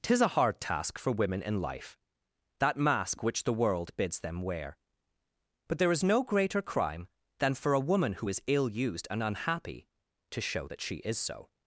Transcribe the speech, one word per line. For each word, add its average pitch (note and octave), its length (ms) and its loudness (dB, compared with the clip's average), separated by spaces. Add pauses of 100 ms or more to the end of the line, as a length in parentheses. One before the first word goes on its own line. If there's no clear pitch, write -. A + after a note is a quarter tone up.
'Tis B3 200 4
a A3 80 6
hard B2 300 4
task - 380 -2
for - 140 0
women G2 300 2
in G#2 200 -2
life, C2+ 360 -6 (600)
that C#3+ 180 2
mask C#3+ 460 0
which A2+ 200 0
the B2 100 2
world G2+ 440 0
bids F#2 220 -2
them E2+ 220 -4
wear. E2+ 360 -6 (920)
But D#3+ 120 -4
there F3 120 4
is E3+ 120 2
no G#3+ 200 4
greater G3+ 380 0
crime F2 460 -2 (320)
than C3+ 140 2
for C#3+ 200 2
a C#3 60 4
woman C#3+ 340 2
who G2+ 160 -4
is G2 180 -4
ill C#3 240 2
used G#2+ 400 -4
and A2 120 -2
unhappy G#2+ 680 -4 (420)
to A2+ 120 -4
show C#2+ 260 -4
that - 160 -12
she - 160 -6
is A2+ 200 -4
so. - 320 -8 (160)